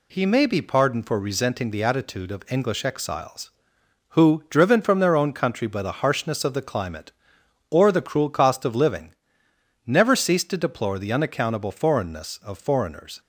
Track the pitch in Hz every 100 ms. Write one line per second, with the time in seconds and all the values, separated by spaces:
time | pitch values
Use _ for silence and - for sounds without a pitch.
0 | _ 190 190 247 285 170 - 131 135 117
1 | - 110 101 98 123 120 120 104 110 131
2 | - 98 92 98 - 131 120 104 135 -
3 | - 80 - - - _ _ _ _ _
4 | _ - 160 156 _ 143 185 233 202 190
5 | 185 156 147 131 127 110 113 101 95 -
6 | 135 143 - 147 143 135 - 110 92 80
7 | - _ _ _ _ _ _ 160 202 180
8 | - 156 147 - 135 123 135 117 151 87
9 | 78 _ _ _ _ _ _ _ - 143
10 | 220 262 - 170 - 185 170 - 104 98
11 | 101 123 156 - 117 113 101 - 156 139
12 | 90 80 - - 104 98 - 135 101 -
13 | - -